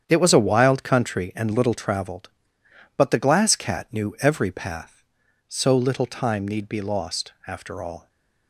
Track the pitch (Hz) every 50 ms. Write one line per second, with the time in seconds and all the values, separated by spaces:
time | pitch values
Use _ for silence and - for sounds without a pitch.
0 | _ _ 160 160 175 170 180 139 107 95 104 113 127 135 135 - _ - 135 123
1 | 113 - - 101 90 92 _ - 113 110 104 120 123 127 107 - - - 101 98
2 | 92 90 90 92 - - _ _ _ _ _ _ _ _ _ - - _ _ -
3 | 139 - - 120 139 135 151 185 220 208 - - - - 92 85 92 _ - 107
4 | 104 104 - - - 143 156 - 120 92 - - - 98 82 82 - _ _ _
5 | _ _ _ _ _ _ _ _ _ _ - - - 139 131 131 123 135 127 -
6 | 127 - - - 135 120 107 101 98 104 107 107 101 104 113 107 98 101 104 98
7 | 82 82 - - - - _ _ - - 95 - - - 95 92 90 85 85 82
8 | _ _ _ _ _ _ _ _ _